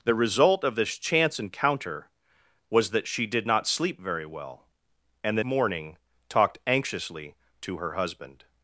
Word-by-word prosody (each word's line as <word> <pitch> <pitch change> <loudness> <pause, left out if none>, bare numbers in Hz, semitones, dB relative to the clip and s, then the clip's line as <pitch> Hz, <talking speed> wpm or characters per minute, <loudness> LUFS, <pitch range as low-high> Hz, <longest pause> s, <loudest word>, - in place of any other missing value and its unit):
The 115 0 +3
result 120 - +5
of 125 - 0
this 110 -2 0
chance 160 -3 +3
encounter 135 +7 -2 0.6
was 115 -4 +4
that - - -1
she 115 - -1
did 115 0 -1
not 110 -1 +2
sleep 170 - 0
very 80 -4 -5
well, 70 -5 -13 0.6
and 105 +1 0
the 110 - +2
morning 95 -12 -2 0.3
talked - - +3
anxiously 85 - -2 0.3
to - - -7
her - - -6
husband. 65 +1 -6
115 Hz, 155 wpm, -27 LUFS, 90-135 Hz, 0.6 s, result